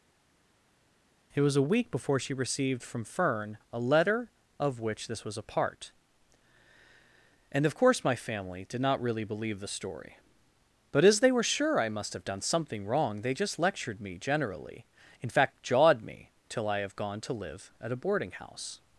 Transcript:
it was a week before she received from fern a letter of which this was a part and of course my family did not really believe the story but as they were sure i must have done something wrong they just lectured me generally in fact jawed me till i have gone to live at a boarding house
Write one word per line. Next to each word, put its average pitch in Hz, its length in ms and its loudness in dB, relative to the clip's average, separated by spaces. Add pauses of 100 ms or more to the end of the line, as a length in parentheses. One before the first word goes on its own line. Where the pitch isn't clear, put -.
(1300)
it 143 80 2
was 143 140 4
a 143 60 6
week 208 300 2
before 135 280 0
she - 140 -4
received 131 500 -2
from 113 220 -8
fern 107 520 -2 (140)
a 117 80 -6
letter 170 480 4 (300)
of 139 220 -2
which 110 280 -4
this 113 160 -6
was 107 120 -8
a 107 60 -8
part - 500 -4 (1600)
and 143 140 2
of 147 80 2
course 254 300 4
my 131 120 2
family 95 520 -6
did 123 120 -6
not 135 220 2
really 113 220 0
believe 107 360 -4
the 101 80 -8
story 76 460 -8 (760)
but 147 120 6
as 208 160 8
they 262 120 6
were 240 120 2
sure 294 360 2
i 113 100 2
must 104 240 -6
have 120 100 -8
done 98 180 -4
something 120 440 -2
wrong 110 360 0
they 127 120 -2
just 196 260 -4
lectured 139 400 -2
me 95 200 -8
generally 110 680 -4 (380)
in 120 80 -6
fact - 320 2
jawed 131 420 6
me 60 240 -14 (200)
till 107 200 -2
i 101 120 0
have 98 140 -6
gone 107 260 -6
to - 120 -8
live 95 480 -10
at 117 120 -6
a 123 40 -4
boarding 104 360 -4
house - 480 -14 (180)